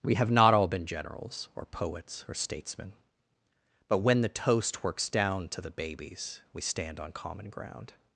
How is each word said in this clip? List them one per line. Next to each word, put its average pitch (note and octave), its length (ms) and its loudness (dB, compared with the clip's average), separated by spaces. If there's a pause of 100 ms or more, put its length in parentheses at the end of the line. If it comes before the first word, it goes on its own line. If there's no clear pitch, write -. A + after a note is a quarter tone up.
We A#2 120 4
have A2+ 160 4
not A2+ 220 10
all G#2 140 6
been F2 180 -2
generals, - 680 -8
or - 100 -8
poets, - 640 -8
or - 60 -8
statesmen; - 600 -8 (920)
but G2+ 120 2
when B2 220 4
the A2+ 80 2
toast - 540 0
works - 260 -4
down F#2+ 400 0
to - 120 -8
the F2 100 -10
babies, D#2+ 720 -10 (120)
we F2 80 -8
stand D#2+ 380 -6
on D#2 120 -8
common - 380 -10
ground. - 440 -12 (220)